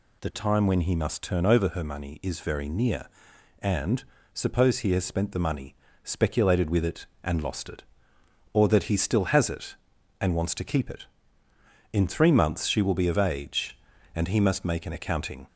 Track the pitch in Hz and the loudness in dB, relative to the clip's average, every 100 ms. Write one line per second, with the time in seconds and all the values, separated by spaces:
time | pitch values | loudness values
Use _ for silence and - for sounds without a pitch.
0 | _ _ 104 - 107 107 101 92 85 85 | _ _ -8 -4 0 4 4 2 2 0
1 | 78 - - 92 92 117 92 92 78 73 | -2 -6 -4 0 4 4 4 -2 -6 -8
2 | 71 76 95 82 - 73 73 85 123 76 | -10 -8 -6 -6 -4 -4 -4 -2 -2 -2
3 | - _ - - _ _ 101 82 76 127 | -8 _ -20 -20 _ _ -2 -2 -2 -4
4 | - _ _ - - 120 131 - 98 92 | -6 _ _ -6 -4 2 2 2 0 0
5 | - 98 101 90 82 73 67 _ _ _ | 0 -4 -2 -2 -2 -4 -10 _ _ _
6 | - - 101 - 98 90 80 85 82 - | -14 -2 0 2 4 4 2 0 0 -6
7 | - _ - 85 71 - - - - _ | -18 _ -4 -2 -4 -8 -14 -16 -20 _
8 | _ _ _ _ _ 110 104 104 - 101 | _ _ _ _ _ 2 4 4 2 -2
9 | - 113 92 147 - 76 - - _ _ | 2 0 2 2 2 -6 -12 -18 _ _
10 | _ _ 98 82 82 - 92 143 - - | _ _ 0 0 -2 -6 -2 -2 -2 -10
11 | - _ _ _ _ _ _ _ _ 104 | -16 _ _ _ _ _ _ _ _ 0
12 | 95 - 165 135 78 80 - 110 98 90 | 0 4 6 6 4 0 -2 0 0 2
13 | 87 87 95 69 71 - - - _ _ | 2 2 0 -2 -6 -8 -8 -16 _ _
14 | - 85 85 104 101 - 87 85 - 80 | -10 -4 0 2 2 2 -2 -4 -4 -10
15 | - 80 - 65 65 | -4 -4 -4 -12 -16